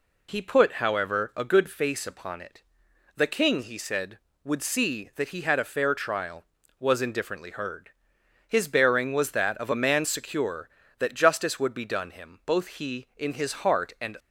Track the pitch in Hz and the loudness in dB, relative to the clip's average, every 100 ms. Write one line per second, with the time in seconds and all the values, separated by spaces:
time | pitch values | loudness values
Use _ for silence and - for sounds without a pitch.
0 | _ _ - 208 190 269 214 - 113 104 | _ _ -10 -10 2 6 6 4 0 2
1 | 98 104 107 - 123 190 180 - 147 135 | 2 0 -2 -4 4 4 4 -4 -4 -4
2 | 117 - 95 87 87 - _ _ _ _ | -8 -10 -12 -10 -14 -20 _ _ _ _
3 | _ - 147 - 311 175 117 110 - 101 | _ -2 -2 2 2 2 -4 -12 -4 -4
4 | 95 - _ _ 139 147 - 247 220 117 | -4 -12 _ _ -4 -4 -2 0 0 -2
5 | 95 - 143 180 156 143 117 147 139 139 | -8 -6 -6 -4 0 0 0 0 0 0
6 | - 101 90 85 _ _ _ _ 131 127 | -2 -4 -6 -12 _ _ _ _ 0 2
7 | 123 113 - 95 87 95 101 82 - _ | 0 -2 -4 -10 -12 -8 -8 -10 -18 _
8 | _ _ _ _ _ 226 170 139 131 123 | _ _ _ _ _ 0 2 4 6 4
9 | 127 139 143 117 98 110 120 117 131 147 | 0 0 0 0 0 -2 -4 0 2 2
10 | 156 - - 156 113 82 - _ _ _ | 0 -4 -4 -2 -2 -4 -14 _ _ _
11 | 127 120 160 160 165 - 135 120 110 101 | -4 6 6 6 -4 0 -2 -2 -4 -4
12 | 90 90 82 - - 170 180 - 143 123 | -4 -12 -18 -12 -2 -2 -2 -8 -6 -6
13 | - - 147 135 139 - 196 120 87 - | -10 -8 -6 -4 -6 -2 2 2 0 -8
14 | 113 107 _ | -10 -10 _